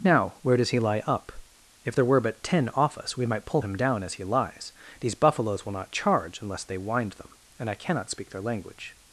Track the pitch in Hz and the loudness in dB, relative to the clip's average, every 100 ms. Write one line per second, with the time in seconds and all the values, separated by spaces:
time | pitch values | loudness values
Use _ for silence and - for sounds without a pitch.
0 | 190 151 98 - 131 123 120 123 110 107 | 6 4 4 -2 2 4 4 2 2 0
1 | 131 123 - - - - _ _ - 139 | 0 -2 -2 -16 -18 -20 _ _ -2 2
2 | 123 135 113 - - 175 117 - 143 - | 4 4 2 -4 0 0 2 2 0 0
3 | - - 120 110 - 156 107 98 131 113 | -10 -4 -2 -2 0 -2 -2 -2 0 0
4 | 92 - 95 123 113 - - - - - | -4 -8 -2 0 0 -6 -18 -18 -20 -6
5 | 120 - 151 - 110 101 - 98 92 - | -6 4 4 4 -4 -4 -6 -8 -8 -2
6 | 208 165 85 - 104 92 - 95 98 120 | 2 2 0 -10 -10 -8 -8 -8 -2 -2
7 | 110 - - - _ - 110 101 - 156 | -2 -8 -20 -20 _ -8 -8 -6 -4 -4
8 | - - - 95 107 113 - - - - | -4 -10 -10 -6 -4 -4 -8 -16 -18 -18
9 | _ | _